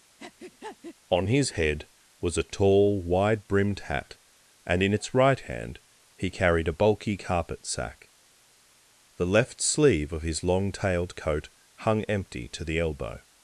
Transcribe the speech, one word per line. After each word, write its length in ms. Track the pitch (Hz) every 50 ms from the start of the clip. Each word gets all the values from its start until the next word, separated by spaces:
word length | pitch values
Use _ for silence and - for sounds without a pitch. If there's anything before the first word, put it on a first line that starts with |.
| _ _ _ _ - 320 _ _ 330 370 _ _ - 427 294 _ - 339 - _ _ _
On 160 | - 87 92
his 240 | 95 120 143 135 -
head 360 | - - 80 76 73 78 - _ _ _ _ _ _ _
was 180 | - 87 80 82
a 60 | 73
tall, 580 | - - - 101 98 98 98 101 101 104 98
wide 440 | 85 85 87 92 98 107 113 107 - -
brimmed 320 | 98 98 101 101 98 -
hat 380 | - - 71 65 - - - _ _ _ _ _ _ _ _ _ _
and 160 | - 87 90
in 120 | 98 98 104
its 200 | 104 - - -
right 260 | 127 131 135 135 -
hand 400 | - - 64 58 57 58 67 - _ _ _ _ _ _ _
he 140 | - - 92
carried 380 | - - 95 87 85 82 80 85
a 40 |
bulky 480 | 76 - 104 110 104 - - 110 101
carpet 500 | 90 - - 92 85 82 - - - -
sack. 440 | - - - 62 58 - _ - _ _ _ _ _ _ _ _ _ _ _ _ _ _ _ _ _ _ _ _ _ _
The 100 | - 92
left 360 | 87 98 107 127 - - -
sleeve 500 | - - - - 151 139 101 76 73 71
of 100 | 85 78
his 220 | 78 85 76 - -
long 280 | 90 90 95 98 98
tailed 440 | - - - 98 90 87 90 90 -
coat 340 | - - - 76 76 - - _ _ _ _ _
hung 280 | - - 113 110 107 -
empty 440 | - 104 98 92 _ - 64 58 -
to 140 | - - 87
the 140 | 78 80 80
elbow. 440 | 85 80 76 69 65 53 - - _ _ _ _